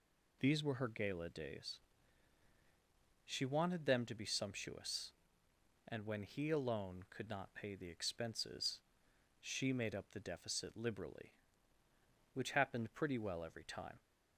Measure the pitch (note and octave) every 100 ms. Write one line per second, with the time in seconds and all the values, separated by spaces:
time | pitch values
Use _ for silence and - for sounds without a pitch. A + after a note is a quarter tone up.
0 | _ _ _ _ C3 D3+ D3+ B2+ B2+ A2
1 | G2+ F2+ E2+ D#2+ C#2+ - - - _ _
2 | - - - _ - - - _ _ _
3 | _ _ - - B2+ D3 F3 F3+ C#3 B2+
4 | A#2 G#2 G#2 - G2+ - - - - -
5 | - - _ _ _ _ _ _ - A2+
6 | G#2 G#2+ G2 - D3+ D#3 B2 A2 F#2+ F2+
7 | F2+ - G#2 G2+ F#2+ - G#2 F#2+ F2+ E2
8 | - - A#2 A2 - - - - _ _
9 | _ _ _ _ - - C3 C3 A2 G2+
10 | - G#2 F#2+ F2 - - - - A#2 G2
11 | D#2+ - - - _ _ _ _ _ _
12 | _ _ _ C3 B2 D3 C3+ A#2+ A2+ -
13 | D3+ B2+ G#2 E2+ E2 - - - - -
14 | _ _ _